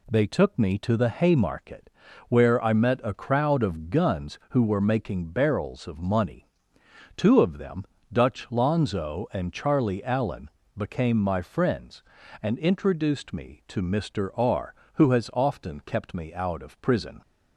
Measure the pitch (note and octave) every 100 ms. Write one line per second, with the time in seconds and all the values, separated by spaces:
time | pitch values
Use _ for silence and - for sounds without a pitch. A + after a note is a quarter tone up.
0 | - A2 G#2 - G3+ - G2 G2 - A2+
1 | A#2+ - F3 D#3+ E2+ C2+ - A2+ - _
2 | - - - A#2+ A#2+ A#2+ A2 A2 B2 B2+
3 | A2+ G2 - C#3 D3+ C#3+ G#2 D#2+ D#2+ C3
4 | F3 E2 D2 - _ B2+ A2 G2+ G2+ A2
5 | - F#2+ E2+ G2 D3+ A2+ C#2 C2 - D#2+
6 | F2 A2 F#2 B1 _ _ _ _ _ -
7 | - - F#3+ C4 G2+ C#2+ C2+ E2 - _
8 | _ A2 B2+ - - A#2 C3 E3 C#3+ F#2
9 | D2+ E2+ A#2 G2 F2+ - C#3+ C#3+ A2+ F#2+
10 | B2+ C3 G#2+ B1+ C#2 _ _ - G#2 -
11 | B2 A#2 G2 F#2 F2 - F3 E2+ - -
12 | _ - - - - A#2+ D#3+ G3 G3 E3
13 | D3+ C#3+ - E2 C2 D2 - - F2+ G2+
14 | - - G2 - B2 D#2+ - - _ -
15 | D3+ B2 - - C3+ - F#2 D2+ - A2
16 | - F2+ D#2+ F2 F#2 E2 - _ - A#2
17 | - - _ _ _